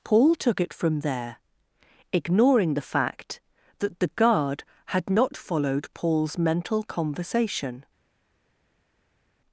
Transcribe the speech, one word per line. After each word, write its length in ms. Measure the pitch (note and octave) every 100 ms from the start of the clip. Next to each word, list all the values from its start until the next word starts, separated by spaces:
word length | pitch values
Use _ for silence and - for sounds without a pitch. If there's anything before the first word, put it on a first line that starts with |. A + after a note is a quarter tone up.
Paul 320 | - A3 C#4+
took 260 | E4 B3+ G3
it 140 | F3
from 280 | - E3 D#3
there, 360 | C#3+ B2+ A#2+ A#2 _ _ _ _ _ _ _
ignoring 640 | F3 E3+ F#3 B3+ B3+ E3+
the 60 | D3
fact 600 | - D3+ B2+ - - - _ _ _ _
that 200 | G#3 F3
the 100 | F3
guard 480 | - A3+ F#3+ C#3 C#3+ - _ -
had 220 | F#3 F3+
not 280 | F#3+ B3+ -
followed 560 | - D#3+ C#3+ C#3 -
Paul's 440 | - E3+ D#3 D#3 -
mental 460 | E3 E3 - G#3+
conversation. 1000 | - - D#3 D3 E3+ A#3 A3+ - C3 B2 - _ _ _ _ _ _ _ _ _ _ _ _ _ _ _ _